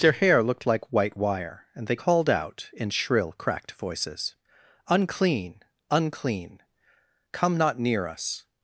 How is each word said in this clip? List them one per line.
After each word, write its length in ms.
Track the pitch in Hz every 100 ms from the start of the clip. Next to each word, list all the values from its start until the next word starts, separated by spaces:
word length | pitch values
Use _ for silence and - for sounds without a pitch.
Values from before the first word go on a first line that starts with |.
Their 120 | 160
hair 280 | - 196 147
looked 240 | 113 123
like 260 | 127 113 -
white 280 | 113 101 98
wire, 480 | 104 95 85 - _
and 140 | - 113
they 80 |
called 340 | 120 - 170 151
out, 400 | 95 78 - -
in 160 | - 104
shrill, 420 | - - 120 82
cracked 380 | - - 98 -
voices, 640 | - 98 82 - 76 - _ _ _ _ _ -
"Unclean! 720 | 185 190 - 185 127 90 - _ _ _
Unclean! 720 | 156 160 - 135 98 87 - _ _ _ _ _ _ _
Come 260 | - 180 170
not 220 | 156 123
near 300 | 120 110 87
us!" 360 | 82 - - _ _